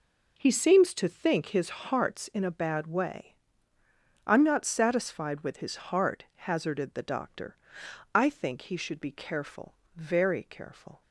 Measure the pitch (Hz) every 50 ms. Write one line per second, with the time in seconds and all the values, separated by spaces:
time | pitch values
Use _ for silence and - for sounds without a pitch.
0 | _ _ _ _ _ _ _ _ - 269 - - - 311 370 392 359 - - -
1 | 190 170 - - - 330 294 170 - - - 190 165 - - - - - 269 254
2 | 196 - - - - - - 214 190 180 170 - 170 160 156 151 151 160 160 185
3 | 185 - - - - - _ _ _ _ _ _ _ _ _ _ _ _ _ _
4 | _ _ _ _ _ - 208 254 302 311 294 - - - - - 226 226 247 233
5 | - - - - 160 151 147 147 156 139 127 - 151 127 - - - - - 185
6 | 196 143 - _ - _ _ _ - - 170 165 - 165 147 139 143 - _ -
7 | - - 135 120 73 _ _ - - - - _ _ _ - - - - - -
8 | - _ _ 208 247 294 - _ - 139 127 147 - - 185 170 - - 160 147
9 | - 139 - - - - 170 147 143 - - - - - _ _ _ _ _ 170
10 | 160 143 175 170 185 190 175 120 - _ - - - - - - - - - _
11 | _ _